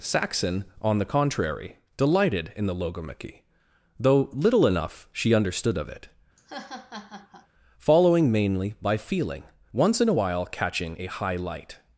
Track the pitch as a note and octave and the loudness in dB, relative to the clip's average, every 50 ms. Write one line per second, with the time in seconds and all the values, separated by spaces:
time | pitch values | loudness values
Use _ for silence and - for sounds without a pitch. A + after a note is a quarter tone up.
0 | - - - D#3 - - - - - F2+ F2+ F#2+ G2+ - _ - - A2 G#2+ G#2 | -6 -2 -2 -2 -2 -2 -4 -2 -2 -2 -2 -4 -6 -8 _ -2 0 2 2 2
1 | G2 - - C#3+ C#3+ C#3+ - - F2 D#2 C#2+ G1+ - - - _ _ _ _ - | 0 0 0 0 0 0 0 -2 -2 -2 -4 -6 -10 -14 -16 _ _ _ _ 0
2 | C3+ C#3+ E3+ F#3+ G3+ E3+ A2 F2 E2 E2 - - G#2 G2 F2+ F2+ F2+ E2 - F2 | 2 2 4 4 2 2 0 -2 -4 -6 -6 -4 -4 -4 -2 -4 -4 -4 -6 -8
3 | D#2+ D2 - _ - - - _ _ _ _ _ _ _ _ _ _ _ _ - | -12 -12 -12 _ -14 -16 -16 _ _ _ _ _ _ _ _ _ _ _ _ 0
4 | A#2 C3 C#3 C#3 C3+ - - C3 D#3 A3+ B3+ A3+ D3+ G#2+ F#2 E2 D#2 - - - | 4 4 4 4 4 0 -4 0 2 4 6 6 6 4 4 2 -2 -4 -10 -16
5 | - _ _ - - A2+ A2+ G#2+ G#2+ F2+ F2 - - A#2+ G2 D#2+ D2 - B1 - | -20 _ _ -2 2 4 4 4 4 0 -4 -2 -2 -2 -2 -2 -6 -8 -12 -16
6 | - - _ _ _ _ _ _ _ _ C#4 C4+ - - C4+ A3+ - _ A#3 G#3+ | -18 -20 _ _ _ _ _ _ _ _ -14 -14 -14 -14 -16 -16 -16 _ -18 -18
7 | G3+ - G#3+ F#3+ - _ - F3+ _ _ _ _ _ _ _ _ - - D3+ E3+ | -16 -16 -20 -20 -20 _ -20 -20 _ _ _ _ _ _ _ _ 2 4 4 6
8 | F3+ F3 E3+ E3+ E3 B2+ A2 G#2+ G#2 G2 F#2+ F#2 F#2+ G#2 G#2+ _ - G2+ G#2+ G#2+ | 6 6 4 4 4 4 4 2 2 2 0 0 -2 -6 -8 _ -2 -2 -2 -2
9 | - - G3 F#3 C#3 E2+ C#2 C#2+ - - _ _ _ _ - A2+ D3+ G3+ A3+ - | -2 -4 -4 -2 -2 -4 -6 -10 -12 -20 _ _ _ _ 0 2 2 2 2 2
10 | A#3 A3+ F#3 A#2 G2 F#2 F2 F2+ F2+ - - - G#2+ F2 - - F2+ E2 E2 - | 2 2 2 2 0 0 -2 -2 -4 -6 -4 -4 -4 -4 -4 -6 -6 -6 -8 -10
11 | F2+ F2+ - - G#2 F#2+ F#2 F2+ F2+ F2 E2 D2 - - - - _ _ _ | -10 -10 -8 -6 -4 -4 -4 -4 -6 -8 -8 -10 -14 -18 -20 -20 _ _ _